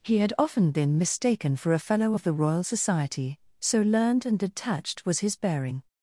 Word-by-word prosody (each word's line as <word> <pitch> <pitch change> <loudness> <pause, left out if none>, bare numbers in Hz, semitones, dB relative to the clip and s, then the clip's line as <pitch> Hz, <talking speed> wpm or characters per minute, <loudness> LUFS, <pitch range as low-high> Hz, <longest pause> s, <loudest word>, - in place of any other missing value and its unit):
He 225 -1 +2
had 210 +1 +2
often 240 - +3
been 150 0 +1
mistaken 180 - +1
for 165 +5 0
a 165 - +2
Fellow 215 +6 +1
of 210 -3 -2
the 170 -3 +1
Royal 155 +3 +1
Society, 150 - -2 0.2
so 225 -3 +3
learned 230 +4 +2
and 215 -5 0
detached 195 - -4
was 175 -3 +1
his 205 0 -1
bearing. 135 -8 -3
190 Hz, 190 wpm, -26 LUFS, 150-220 Hz, 0.2 s, often